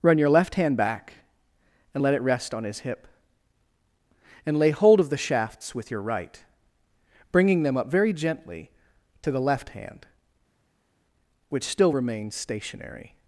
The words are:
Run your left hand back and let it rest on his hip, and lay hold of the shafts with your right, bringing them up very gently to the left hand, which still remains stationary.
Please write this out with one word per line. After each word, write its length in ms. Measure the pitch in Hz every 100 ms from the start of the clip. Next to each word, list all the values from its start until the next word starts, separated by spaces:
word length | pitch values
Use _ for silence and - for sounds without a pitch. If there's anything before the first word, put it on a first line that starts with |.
Run 140 | 170 156
your 120 | 143
left 260 | 156 180
hand 220 | - 160 120
back 360 | 104 110 - - _ _ _ _ _ _ _
and 100 | 139
let 120 | 139
it 80 | 139
rest 340 | 127 123 -
on 100 | 113
his 160 | 110 104
hip, 280 | 131 - - _ _ _ _ _ _ _ _ _ _ _ _ - -
and 140 | 151
lay 100 | 156
hold 300 | 143 208 214
of 100 | 151
the 80 | 143
shafts 560 | - 127 110 - -
with 160 | 120 -
your 120 | 110
right, 420 | 104 107 87 - _ _ _ _ _ _ _ _ _
bringing 320 | 180 196 180
them 120 | 147 131
up 140 | 127
very 240 | 180 220
gently 560 | 165 160 160 - 82 - _ _ _ _ _
to 100 | -
the 80 | 131
left 300 | 135 135 -
hand, 360 | 101 98 110 - _ _ _ _ _ _ _ _ _ _ _ _ _ _
which 160 | 135
still 300 | - - 185
remains 420 | 139 123 110 107
stationary. 800 | - - 107 - - - - - _